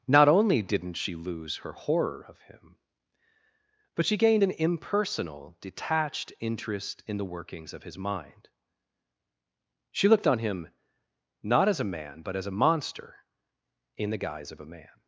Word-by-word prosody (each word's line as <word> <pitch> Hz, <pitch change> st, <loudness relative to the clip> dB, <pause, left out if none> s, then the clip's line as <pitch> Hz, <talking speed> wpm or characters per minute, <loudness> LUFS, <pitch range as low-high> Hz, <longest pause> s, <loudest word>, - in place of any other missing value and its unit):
Not 145 Hz, +2 st, +9 dB
only 185 Hz, -, +6 dB
didn't 95 Hz, -3 st, -3 dB
she 90 Hz, +1 st, -3 dB
lose 80 Hz, -2 st, -6 dB
her -, -, -10 dB
horror 160 Hz, +3 st, -1 dB
of -, -, -21 dB
him, -, -, -25 dB, 1.2 s
but 165 Hz, -, +1 dB
she 210 Hz, -, +2 dB
gained 225 Hz, -1 st, +5 dB
an 195 Hz, -1 st, +5 dB
impersonal, 160 Hz, -, -2 dB
detached 155 Hz, -, -2 dB
interest 110 Hz, -3 st, -5 dB
in 105 Hz, -2 st, -4 dB
the 100 Hz, -, -3 dB
workings 85 Hz, -3 st, -10 dB
of -, -, -12 dB
his -, -, -12 dB
mind. 95 Hz, -5 st, -7 dB, 1.4 s
She 200 Hz, -, +3 dB
looked 215 Hz, 0 st, +6 dB
on 120 Hz, -, +5 dB
him 95 Hz, -8 st, -4 dB, 0.7 s
not 120 Hz, -, +4 dB
as 195 Hz, -8 st, +1 dB
a 130 Hz, -, 0 dB
man 80 Hz, -5 st, -8 dB
but 95 Hz, +3 st, -7 dB
as 95 Hz, +1 st, -4 dB
a -, -, -4 dB
monster 150 Hz, +9 st, 0 dB, 0.8 s
in 105 Hz, -, -2 dB
the 110 Hz, -, -2 dB
guise 75 Hz, -5 st, -7 dB
of 80 Hz, -, -14 dB
a -, -, -13 dB
man. 80 Hz, 0 st, -16 dB
105 Hz, 160 wpm, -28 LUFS, -, 1.4 s, Not